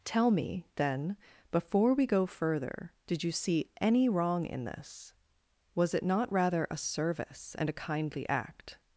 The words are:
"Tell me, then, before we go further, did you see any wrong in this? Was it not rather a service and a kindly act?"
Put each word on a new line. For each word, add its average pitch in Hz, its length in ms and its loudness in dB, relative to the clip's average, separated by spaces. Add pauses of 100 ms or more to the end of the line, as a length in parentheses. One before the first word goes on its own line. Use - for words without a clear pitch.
"Tell 233 280 2
me, 170 340 0 (100)
then, 147 420 -2 (340)
before 202 420 4
we 269 120 4
go 196 200 2
further, 160 680 -4 (140)
did 165 160 -2
you 170 80 0
see 160 480 0
any 247 300 4
wrong 175 360 0
in 127 200 -6
this? - 480 -10 (600)
Was 170 180 2
it 175 100 0
not 185 280 0
rather 180 380 2
a 156 80 -6
service - 800 -4
and 156 120 0
a 156 40 -4
kindly 151 560 -4
act?" - 480 -6 (180)